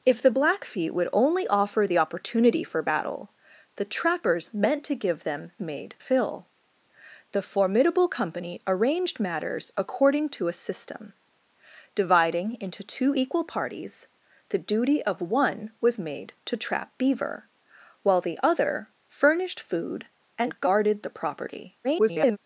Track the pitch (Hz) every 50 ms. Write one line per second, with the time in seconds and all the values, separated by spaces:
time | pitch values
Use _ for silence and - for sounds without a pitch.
0 | _ 254 240 233 - 262 220 269 294 320 381 403 - - - 196 160 - - 180
1 | 175 - - 208 247 302 349 370 359 - 208 202 202 202 - 214 208 196 180 170
2 | 156 - - 180 - - - 226 233 240 - - - - - 160 160 151 151 151
3 | - - - - - - _ _ _ - - - _ _ _ - 202 208 240 -
4 | - 330 349 349 - 208 170 175 - - - 208 202 226 302 294 285 - 285 220
5 | - 185 165 156 - 160 143 143 165 170 _ _ 175 160 147 139 - - - _
6 | - - 262 262 214 - - - 170 _ _ _ _ _ _ _ _ _ _ _
7 | - - - - _ _ - 202 190 - - 196 196 185 196 226 277 339 330 370
8 | 359 349 - - 214 165 - 175 175 175 175 - _ - 190 185 220 262 311 359
9 | 370 - - - 208 180 170 151 165 180 - - - - _ - 190 - - -
10 | 277 277 277 294 302 285 - - 196 170 170 - - - 180 - - - - -
11 | 214 196 _ _ _ _ _ _ _ _ _ _ _ - - - - _ _ -
12 | 196 170 185 170 165 165 165 175 185 220 240 - - 190 - - - - - -
13 | 254 277 277 277 262 262 - 339 330 - - 208 139 120 - 120 - 196 - -
14 | - _ _ _ _ _ _ _ _ _ - 180 160 - 208 220 247 262 294 294
15 | - 208 180 - 180 165 214 269 277 180 - - 208 214 _ _ - 240 233 -
16 | 170 156 139 139 - - _ _ _ - 247 220 - - - - - - _ _
17 | 254 269 269 - - - 50 - _ _ _ _ _ _ _ - - - _ _
18 | _ 202 190 180 175 180 165 - - 311 339 - 156 - - - 208 _ _ _
19 | _ _ - - - 294 320 349 370 349 - - - _ 185 165 170 - 185 -
20 | - _ _ _ _ _ _ - 233 247 - _ - 185 190 208 208 208 214 208
21 | - 185 _ - - 151 143 - - - - - - - _ _ _ 254 302 359
22 | 427 220 - - - 247 208 - _